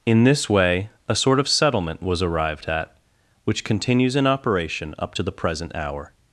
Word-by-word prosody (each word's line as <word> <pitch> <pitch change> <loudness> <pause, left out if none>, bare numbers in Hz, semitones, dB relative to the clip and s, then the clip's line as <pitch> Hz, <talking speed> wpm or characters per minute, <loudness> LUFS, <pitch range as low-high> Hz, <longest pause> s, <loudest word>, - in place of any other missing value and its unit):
In 115 0 +5
this 145 +2 +4
way 95 0 +3 0.2
a 115 - 0
sort 135 +5 +4
of 145 - 0
settlement 100 - +2
was 90 0 -2
arrived 80 -3 -2
at, 80 0 -4 0.5
which 110 +1 -2
continues 125 +5 +1
in 140 -1 +3
operation 90 - -1
up - - -7
to - - -4
the - - -5
present 85 -1 -5
hour. 70 -3 -8
100 Hz, 180 wpm, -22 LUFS, 85-130 Hz, 0.5 s, In